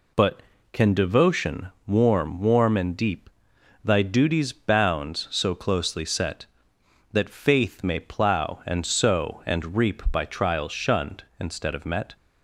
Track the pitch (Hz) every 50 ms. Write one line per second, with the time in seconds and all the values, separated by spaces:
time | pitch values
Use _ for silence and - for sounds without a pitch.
0 | _ _ _ - 104 92 - - - _ _ _ _ _ - - 113 104 95 95
1 | 98 90 98 127 165 185 170 - - 80 69 - - 92 _ _ _ 98 98 107
2 | 120 120 107 90 76 78 80 87 98 110 117 120 117 113 110 101 90 90 87 95
3 | 113 107 85 - _ - _ _ _ _ _ _ _ _ _ _ - 104 104 104
4 | 101 95 95 120 139 160 165 160 147 123 - _ _ - 107 107 107 92 82 76
5 | 71 76 82 - - - - - - 98 87 - - - 95 90 82 - - 87
6 | 80 - - - 92 76 - _ - _ _ _ _ _ _ _ _ _ _ _
7 | _ _ - 107 98 - - - - 143 143 135 117 92 - - - 92 82 82
8 | - _ - - 107 101 95 82 76 - 90 - - 92 90 87 82 - - -
9 | - 117 95 85 76 - - - - - 87 85 78 82 90 110 120 107 90 -
10 | - - - 80 76 - - - 101 90 85 78 73 78 - - - - 123 87
11 | 73 71 - - - _ _ _ 95 85 - - - 80 73 71 - 82 85 98
12 | - - - _ _ _ _ _